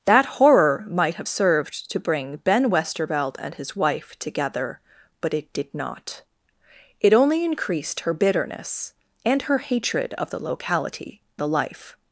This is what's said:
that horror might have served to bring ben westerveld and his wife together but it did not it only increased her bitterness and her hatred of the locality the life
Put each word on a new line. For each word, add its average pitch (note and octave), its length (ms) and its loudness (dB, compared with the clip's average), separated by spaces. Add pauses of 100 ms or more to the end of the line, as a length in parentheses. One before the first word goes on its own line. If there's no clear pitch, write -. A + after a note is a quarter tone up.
that A#3+ 200 6
horror G#3 640 4
might E3+ 260 0
have G#3+ 140 -10
served - 640 0
to - 80 -4
bring D3 380 -4
ben A3 340 2
westerveld D#3 680 -2
and - 160 -8
his - 200 -12
wife D3+ 440 -2
together C#3 640 -4 (400)
but - 140 -2
it D3+ 180 -6
did - 220 -6
not - 480 -10 (800)
it G3+ 140 6
only D4 300 4
increased G#3 560 -4
her E3 120 -2
bitterness - 800 -2 (320)
and C4+ 180 2
her C#4 160 0
hatred A#3 560 -2
of - 160 -6
the - 120 -6
locality - 800 -6 (180)
the D3 80 0
life - 500 -4 (140)